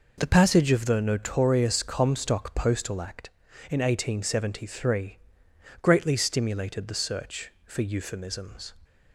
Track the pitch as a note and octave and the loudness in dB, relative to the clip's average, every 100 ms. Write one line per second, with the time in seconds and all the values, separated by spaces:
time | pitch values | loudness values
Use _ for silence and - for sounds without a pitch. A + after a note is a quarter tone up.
0 | _ - D3 F3+ F#3+ F3 C#3+ B2+ A#2 A2 | _ -4 4 6 8 6 6 2 4 2
1 | G#2+ G#2 G#2+ - B2+ B2+ A#2+ - - - | 2 -2 -2 0 4 4 2 0 -4 0
2 | B2+ C#3 - G#2 - - A#2 A#2+ - F#2+ | 0 0 -2 -2 -2 0 0 0 -2 -6
3 | F2 - - _ _ - - C#3+ B2+ A#2+ | -8 -12 -20 _ _ -20 -6 -2 0 0
4 | - G#2+ G#2 A2+ G#2+ G2+ G#2+ - C3 G#2 | -2 -4 -2 -2 -4 -8 -12 -4 -2 -2
5 | G2 - - _ _ _ - - - E3+ | -4 -14 -20 _ _ _ -20 -2 4 4
6 | D#3+ C3+ - C3+ A2+ G2+ G2 - G#2+ G#2+ | 4 0 0 0 -2 -2 -4 -6 -8 -6
7 | - F#2+ - - - _ - - G#2 G2+ | -4 -6 -8 -14 -14 _ -10 -6 -4 -4
8 | - F#2+ F#2 G2+ F#2+ - - - - _ | -6 -10 -10 -10 -12 -14 -16 -16 -20 _
9 | _ | _